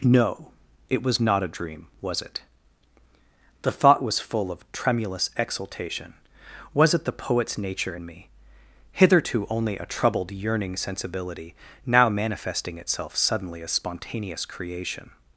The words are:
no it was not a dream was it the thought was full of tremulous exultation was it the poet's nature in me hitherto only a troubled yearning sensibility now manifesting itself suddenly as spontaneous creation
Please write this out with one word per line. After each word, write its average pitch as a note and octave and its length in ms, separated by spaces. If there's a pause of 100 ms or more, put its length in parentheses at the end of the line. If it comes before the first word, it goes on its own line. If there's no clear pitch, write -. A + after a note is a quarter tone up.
no A#2+ 480 (380)
it A#2+ 140
was B2+ 160
not G#2 240
a F#2 40
dream E2 400 (140)
was F#2 200
it - 200 (1200)
the B2+ 100
thought C#3 300
was A#2 180
full G2+ 320
of - 200
tremulous A2 680
exultation - 800 (580)
was D#3 200
it E3 120
the C3 60
poet's - 460
nature F#2+ 380
in E2+ 140
me E2+ 220 (640)
hitherto D#3+ 580
only A2+ 280
a F2 80
troubled G#2 440
yearning G2+ 460
sensibility F2+ 760 (320)
now B2 220
manifesting G2+ 680
itself - 380
suddenly F2+ 460
as E2 100
spontaneous F2+ 720
creation - 680 (260)